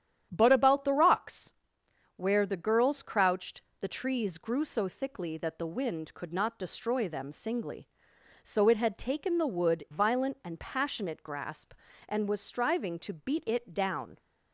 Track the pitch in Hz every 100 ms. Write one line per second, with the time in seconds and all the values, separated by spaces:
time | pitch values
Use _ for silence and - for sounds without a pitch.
0 | _ _ _ 170 233 262 269 277 277 277
1 | 349 - - - - _ _ _ _ _
2 | _ - 185 208 196 185 214 226 254 285
3 | - 220 185 185 - - _ _ 190 -
4 | 254 254 208 165 - 254 302 - 190 -
5 | 269 - 170 156 165 - 165 175 269 165
6 | 156 - 165 175 220 _ 180 - 226 254
7 | 190 147 135 - 220 240 160 - - _
8 | _ _ _ - - - 208 226 233 196
9 | - 302 370 339 302 175 170 165 - 151
10 | 208 254 269 - 175 165 - 262 285 -
11 | 185 156 - 143 127 156 - - - -
12 | - 220 202 202 - - 247 339 202 170
13 | - 165 - 311 - 240 - 175 190 151
14 | 107 - _ _ _